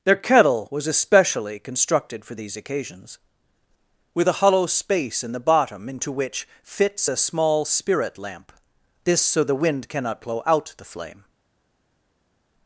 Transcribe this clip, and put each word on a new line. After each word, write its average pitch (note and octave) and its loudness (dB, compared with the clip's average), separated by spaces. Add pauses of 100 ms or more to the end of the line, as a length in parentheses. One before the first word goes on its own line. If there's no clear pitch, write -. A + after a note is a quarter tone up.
Their F#3+ 6
kettle E3 4
was C#3+ -6
especially B2+ 2
constructed B2+ -2
for A#2+ -12
these G#2 -10
occasions G#2+ -10 (920)
with F3 2
a F3 2
hollow F#3+ 4
space D#3+ -4
in A#2 -8
the B2 -6
bottom B2 0
into C3+ -8
which C3 -6 (160)
fits - -2
a C3 -2
small D#3 0
spirit C#3+ -2
lamp, G2 -14 (520)
this F3 2
so - 0
the C#3+ 0
wind C#3 -2
cannot B2 -6
blow A#2 -6
out - 2
the - -20
flame. E2+ -14 (1400)